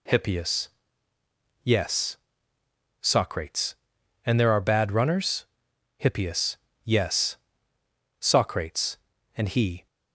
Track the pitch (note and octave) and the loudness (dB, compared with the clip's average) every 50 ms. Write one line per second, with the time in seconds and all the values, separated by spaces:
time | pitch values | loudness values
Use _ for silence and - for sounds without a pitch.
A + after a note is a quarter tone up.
0 | _ - B2 A#2 - G#2+ F#2 F2 E2 - - - - - _ _ _ _ _ _ | _ 2 0 2 2 0 -4 -2 -2 -4 -6 -6 -6 -10 _ _ _ _ _ _
1 | _ _ _ _ _ _ _ _ _ _ _ _ _ B2 A#2 G2+ E2+ - - - | _ _ _ _ _ _ _ _ _ _ _ _ _ 2 2 2 2 -2 -4 -4
2 | - - - _ _ _ _ _ _ _ _ _ _ _ _ _ _ _ _ _ | -4 -6 -10 _ _ _ _ _ _ _ _ _ _ _ _ _ _ _ _ _
3 | - - - A2+ F#2 - - F2 D#2 - - - - - - _ _ _ _ _ | -2 2 2 2 2 0 -4 -8 -8 -6 -6 -6 -6 -6 -8 _ _ _ _ _
4 | _ _ _ _ _ B2 A#2 A#2 A#2 A#2 A2 G#2 F#2+ G#2 G#2+ G#2+ A2 G2+ G2+ A2 | _ _ _ _ _ 0 2 4 4 4 4 2 2 2 2 2 2 2 0 0
5 | B2 D3 E3+ F#3+ F#3+ - - - - _ _ _ _ _ _ _ _ _ _ _ | 2 2 0 -2 -2 -4 -6 -6 -10 _ _ _ _ _ _ _ _ _ _ _
6 | - C3 - - F#2+ E2+ E2 - - - - _ _ _ _ _ _ A2+ A2 G#2 | 0 0 0 0 -6 -4 -4 -4 -4 -4 -6 _ _ _ _ _ _ 0 0 0
7 | F#2 D#2+ - - - - - _ _ _ _ _ _ _ _ _ _ _ _ _ | 2 0 -2 -2 -2 -4 -6 _ _ _ _ _ _ _ _ _ _ _ _ _
8 | _ _ _ _ - - - C3+ G#2+ - - F#2+ E2 D#2+ _ - - - - _ | _ _ _ _ -2 2 4 4 2 2 -4 -6 -6 -4 _ -6 -6 -6 -8 _
9 | _ _ _ _ _ _ _ - A2 F#2+ - C3 A2 F#2 F2 F2 _ _ _ _ | _ _ _ _ _ _ _ -4 -4 0 0 0 0 0 -2 -8 _ _ _ _
10 | _ _ | _ _